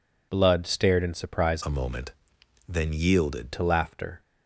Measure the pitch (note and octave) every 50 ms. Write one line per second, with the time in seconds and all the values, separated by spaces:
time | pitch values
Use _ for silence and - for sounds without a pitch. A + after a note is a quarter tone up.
0 | _ _ _ _ _ _ F#2+ F#2+ F#2+ F#2 F2+ E2+ F2 - - - - G2 F#2 F2+
1 | F2+ F2 E2+ - - - - - F2 E2 E2 E2 - D#2 C#2+ C#2 B1+ B1+ B1 A#1+
2 | C2 - - _ _ _ _ _ _ _ _ _ _ - F2 E2 D#2 D#2+ D#2 D#2
3 | E2 F2+ F#2+ F#2 D#2 C#2+ - A#1 A#1 - - - F2 F2 E2+ E2 - - _ -
4 | E2 E2+ F2 - _ _ _ _ _